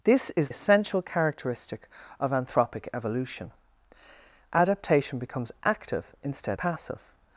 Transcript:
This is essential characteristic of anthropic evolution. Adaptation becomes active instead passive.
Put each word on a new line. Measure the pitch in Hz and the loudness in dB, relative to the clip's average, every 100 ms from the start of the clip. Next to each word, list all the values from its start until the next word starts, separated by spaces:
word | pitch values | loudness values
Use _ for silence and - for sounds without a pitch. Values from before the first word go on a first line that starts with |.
This | - 262 - | 6 4 4
is | - 143 | 0 0
essential | - - 202 208 190 | -2 4 4 4 -2
characteristic | - 175 156 - 131 120 - 113 - - - - | 0 0 0 0 -4 -2 -4 -8 -14 -20 -20 -4
of | 135 | 0
anthropic | 135 123 - 117 110 - | 0 2 2 2 -2 -6
evolution. | 120 110 120 131 - - _ _ _ _ - - - - _ _ | -6 -2 -2 -4 -8 -12 _ _ _ _ -20 -20 -20 -20 _ _
Adaptation | 165 175 202 - 147 - 123 | 2 4 2 4 4 4 -6
becomes | 123 131 117 - | -6 -6 -8 -2
active | 202 214 - 90 - - | -2 -2 -4 -6 -6 -10
instead | 143 - - 101 | -8 -6 -4 -2
passive. | 180 160 - - - _ _ | -2 -4 -8 -10 -12 _ _